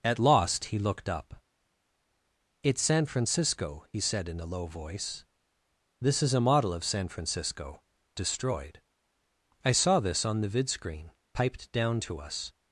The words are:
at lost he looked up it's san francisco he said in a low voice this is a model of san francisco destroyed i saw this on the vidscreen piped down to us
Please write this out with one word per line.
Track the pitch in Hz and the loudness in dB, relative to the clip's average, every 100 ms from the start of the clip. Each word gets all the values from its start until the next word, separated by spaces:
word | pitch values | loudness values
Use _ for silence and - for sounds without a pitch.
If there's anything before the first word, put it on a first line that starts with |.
at | 117 117 | 0 4
lost | 123 135 87 - - | 6 6 4 -2 -4
he | 107 | -2
looked | 104 - - | 0 -2 -4
up | 82 - - _ _ _ _ _ _ _ _ _ _ _ _ | -6 -8 -20 _ _ _ _ _ _ _ _ _ _ _ _
it's | 143 131 | 0 2
san | - 160 151 | 2 2 2
francisco | 127 117 - 160 - 82 76 - | 0 0 0 0 -2 -6 -8 -8
he | 107 | -4
said | - 104 85 | -2 -2 -4
in | 82 | -6
a | 82 | -6
low | 90 85 | -6 -6
voice | 82 78 98 - - _ _ _ _ _ _ _ _ | -8 -10 -8 -8 -10 _ _ _ _ _ _ _ _
this | 127 139 | 0 2
is | 143 | 2
a | 127 | 4
model | 120 147 107 | 6 6 4
of | 85 | -2
san | - 104 90 | -2 -2 -4
francisco | - 80 90 78 - 71 - _ _ _ - | -4 -4 -4 -6 -8 -12 -12 _ _ _ -6
destroyed | 92 - 131 73 71 - _ _ _ _ _ _ _ _ | -4 -2 -2 -4 -6 -16 _ _ _ _ _ _ _ _
i | 127 | 2
saw | 123 175 190 | 4 6 4
this | 95 85 | 4 0
on | 110 110 | 0 0
the | 104 | 0
vidscreen | 113 131 - 87 78 80 _ _ | 0 0 -4 -6 -10 -12 _ _
piped | - 127 - - | -2 -2 -2 -6
down | 120 117 117 | -2 0 0
to | - 80 | -4 -8
us | 71 - - _ _ | -8 -10 -10 _ _